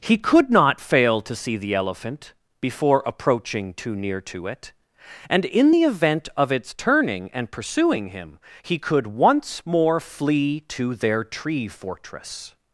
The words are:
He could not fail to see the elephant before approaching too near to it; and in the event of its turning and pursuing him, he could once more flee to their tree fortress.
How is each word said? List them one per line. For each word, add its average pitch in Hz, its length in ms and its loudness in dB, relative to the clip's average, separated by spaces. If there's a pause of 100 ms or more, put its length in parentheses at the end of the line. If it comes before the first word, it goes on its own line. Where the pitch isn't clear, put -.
He 220 160 2
could 277 320 4
not 165 320 4
fail 120 400 4
to 117 140 -8
see 113 220 -4
the 101 180 -2
elephant 95 580 -6 (260)
before 135 460 2
approaching 110 680 -2
too 110 220 -8
near 98 260 -6
to 90 260 -12
it; - 260 -12 (560)
and 175 160 2
in 262 260 4
the 330 140 6
event 160 540 0
of 139 160 2
its 131 200 -4
turning 151 600 0
and 120 180 -6
pursuing 170 580 -2
him, 87 300 -14 (240)
he 170 160 -2
could 139 280 0
once 165 580 0
more 165 360 2
flee 143 680 -2
to 123 260 -4
their 110 280 0
tree 135 460 -6
fortress. - 880 -14 (180)